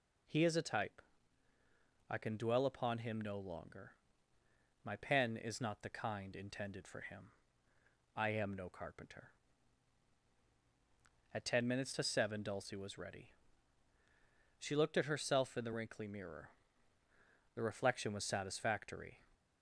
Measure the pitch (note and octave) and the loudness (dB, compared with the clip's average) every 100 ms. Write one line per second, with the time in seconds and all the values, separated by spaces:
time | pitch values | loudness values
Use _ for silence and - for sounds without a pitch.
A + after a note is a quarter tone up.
0 | _ _ _ D3+ E3+ E3 - A2 G2 - | _ _ _ 4 4 4 0 -2 -2 -6
1 | - _ _ _ _ _ _ _ _ _ | -20 _ _ _ _ _ _ _ _ _
2 | _ A2+ A#2 G#2+ A2+ A#2+ C3+ - B2 A#2 | _ -4 -2 0 4 4 4 0 -2 0
3 | A#2 A2 G#2+ G2+ F#2+ E2 E2+ F#2+ G#2+ - | -2 -4 -2 -4 -4 -8 -8 -14 -16 -20
4 | _ _ _ _ _ _ _ _ A2 G#2 | _ _ _ _ _ _ _ _ -8 -6
5 | - C#3 A#2+ A2+ A#2 - A2 G#2 - - | 4 4 4 0 -4 -2 -2 -2 -8 -4
6 | A#2 G#2 F#2+ F#2 G2+ - G2+ F#2+ - G2+ | -2 -2 -6 -8 -10 -6 -6 -6 -10 -10
7 | - - - - _ _ _ _ _ _ | -10 -12 -14 -20 _ _ _ _ _ _
8 | _ - A2 G#2+ G2+ F#2+ F2+ - D#2+ - | _ 0 2 2 0 -2 -8 -8 -10 -10
9 | E2 - - _ _ _ _ _ _ _ | -16 -16 -18 _ _ _ _ _ _ _
10 | _ _ _ _ _ _ _ _ _ _ | _ _ _ _ _ _ _ _ _ _
11 | - _ _ A2 - B2 A#2+ B2+ C3+ - | -20 _ _ -6 2 4 4 2 2 0
12 | - - G#2+ G#2 G#2 G2 - G2+ G2 - | 2 2 2 0 -2 -2 -4 -8 -8 -8
13 | F2+ - - - - _ _ _ _ _ | -10 -10 -18 -20 -20 _ _ _ _ _
14 | _ _ - _ _ _ - D3 D#3 F#3+ | _ _ -20 _ _ _ 0 4 6 4
15 | C#3 D3 - C#3 C3 - A#2 A2+ A2 - | 4 0 4 4 4 0 -2 -2 -4 -6
16 | G#2+ G2+ F2 D2+ - - _ _ _ _ | -6 -6 -8 -10 -12 -20 _ _ _ _
17 | _ _ - _ _ - A2+ - B2+ - | _ _ -20 _ _ 0 0 4 4 4
18 | A#2 G2+ - G#2 F#2+ - A#2 G#2 - F#2 | -2 -2 0 0 0 0 0 0 -4 -10
19 | - - - _ _ _ | -10 -16 -20 _ _ _